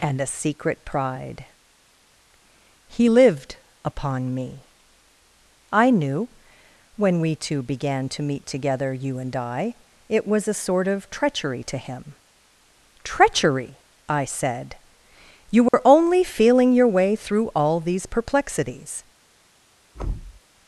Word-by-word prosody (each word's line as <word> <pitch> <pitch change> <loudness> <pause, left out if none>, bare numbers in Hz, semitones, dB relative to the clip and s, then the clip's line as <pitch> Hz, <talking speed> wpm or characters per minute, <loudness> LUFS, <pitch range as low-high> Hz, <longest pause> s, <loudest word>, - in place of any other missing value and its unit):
And 140 -3 -2
a 140 - -3
secret 155 +3 -4
pride.... 130 -3 -7 1.4
He 235 0 +2
lived 230 - +5 0.3
upon 130 -4 -5
me. 130 +1 -9 1.1
I 225 +5 +5
knew, 165 - 0 0.7
when 190 -5 +1
we 160 -1 -1
two 150 -2 -5
began 135 0 -4
to 150 - -7
meet 145 -1 -6
together, 135 -1 -4
you 130 0 -7
and 130 +1 -9
I, 130 - -5 0.3
It 220 -2 0
was 210 0 0
a 210 - 0
sort 185 -1 -1
of 195 0 -3
treachery 290 0 -3
to - - -8
him," - - -14 0.9
"Treachery!" 145 - +2 0.3
I 145 -2 -1
said. 65 - -5 0.7
"You 235 +3 +6
were 250 0 +3
only 335 +8 +7
feeling 250 -2 +5
your 250 0 +6
way 195 0 +2
through 215 +1 -2
all 155 +2 +2
these 175 +3 -4
perplexities." 280 +5 -4
170 Hz, 120 wpm, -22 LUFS, 135-225 Hz, 1.4 s, only